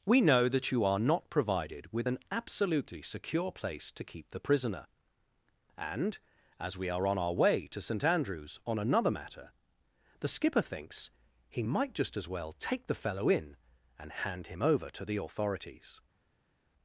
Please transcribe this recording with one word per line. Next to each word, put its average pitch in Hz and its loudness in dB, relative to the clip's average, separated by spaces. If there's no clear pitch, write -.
We 240 8
know 131 6
that 127 0
you 123 4
are 98 6
not 135 2
provided 85 0
with 117 0
an 127 -2
absolutely 170 -2
secure 175 -4
place 80 -8
to - -10
keep - -14
the - -8
prisoner, 120 0
and, 110 -4
as 92 -4
we 90 -2
are 90 2
on 98 4
our 87 2
way 120 2
to 104 -6
Saint 107 -2
Andrews 98 -2
on 110 0
another 151 2
matter, 73 -8
the 143 -2
skipper - 2
thinks - -8
he 120 -2
might 185 0
just - -2
as 92 -4
well 85 -4
take - -4
the - -2
fellow 101 0
in 80 0
and 78 -12
hand 90 -6
him 87 -8
over 113 2
to 95 -10
the 104 -2
authorities." 95 -4